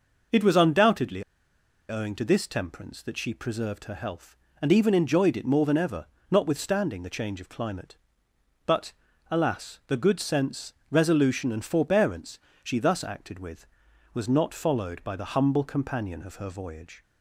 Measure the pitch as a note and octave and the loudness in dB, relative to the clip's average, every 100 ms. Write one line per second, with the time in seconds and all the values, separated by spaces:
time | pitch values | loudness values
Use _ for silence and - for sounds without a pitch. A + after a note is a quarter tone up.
0 | _ _ _ A3+ G3+ E3+ E3 D3+ A3 - | _ _ _ 4 6 6 6 6 4 4
1 | B2 F#2 - _ _ _ _ _ - A2 | -4 -6 -12 _ _ _ _ _ -10 -6
2 | G#2+ G2 A#2 - - - F2+ - - - | -6 -4 0 0 0 -4 -6 -10 -16 -12
3 | - - B2 G#2+ B2+ A2 A2 G#2 - G2+ | -10 -8 -8 -6 -6 -4 -4 -6 -10 -8
4 | A2 F2 - _ _ _ D3 G#3 A3 F#3 | -8 -10 -16 _ _ _ 4 6 6 2
5 | D3 D#3+ F#3+ A2 B2 C#3+ D3 D3 F3 F2 | 4 4 4 2 0 2 4 2 0 -6
6 | - _ _ G3 D#3 C#3+ - G3 F#3+ F#2+ | -12 _ _ 2 2 -4 -2 -2 -2 -4
7 | F2 - A2 F#2+ F#2 - A2+ F#2+ - - | -8 -6 -6 -6 -12 -8 -6 -6 -12 -20
8 | _ _ _ _ _ _ - E3 - _ | _ _ _ _ _ _ 0 0 -2 _
9 | _ _ _ E3 D3+ F#2+ - - _ C3 | _ _ _ 0 0 -2 -12 -20 _ 0
10 | F3+ F#3 - D3 C3+ - - _ _ D3+ | 2 0 0 0 0 -4 -16 _ _ 2
11 | D#3+ D#3 C3+ B2+ C3 A2 - E3 D3 G3 | 4 4 4 2 -4 -4 -2 -2 2 2
12 | F3 E2+ - - _ _ - A#2+ C#3 F3+ | 2 -2 -12 -20 _ _ -4 0 0 0
13 | G#2 G2+ - F#2 F2+ D#2+ - _ _ _ | -6 -10 -14 -12 -12 -12 -18 _ _ _
14 | _ B2 G#2+ C#3 E3+ - E3+ C3 F2+ F2 | _ -6 2 2 2 -2 -2 0 -2 -8
15 | - F#2+ G2 C3+ C#3 C#3 C#3 C#3+ C#3 C3 | -8 -8 -2 2 2 2 0 -4 -4 -6
16 | G2+ E2 F#2+ - G2 F2 F#2 D#2 F2 - | -6 -8 -12 -10 -10 -10 -12 -12 -18 -20
17 | _ _ | _ _